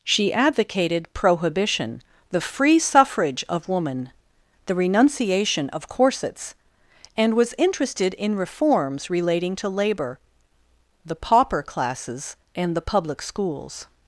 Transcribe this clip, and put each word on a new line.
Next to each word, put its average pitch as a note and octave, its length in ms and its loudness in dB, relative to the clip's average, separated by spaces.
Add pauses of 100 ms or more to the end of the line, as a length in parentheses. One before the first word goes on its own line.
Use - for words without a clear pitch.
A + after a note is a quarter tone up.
She - 300 0
advocated G3 800 0
prohibition, E3+ 880 0 (300)
the F3 100 0
free D4+ 380 4
suffrage A3+ 680 2
of E3+ 220 -4
woman, C#3 400 -2 (560)
the F#3+ 100 -2
renunciation F#3+ 960 2
of - 180 -12
corsets, - 680 -2 (600)
and A3 200 2
was A#3+ 220 2
interested C4+ 580 0
in G#3 220 -4
reforms F3 760 0
relating F3 460 0
to G#3 120 -6
labor, F#3+ 520 -4 (840)
the D#3+ 100 -8
pauper A3+ 480 2
classes B2+ 760 -6 (180)
and E3+ 220 -2
the E3 40 0
public E3 400 -2
schools. C#3+ 680 -8 (200)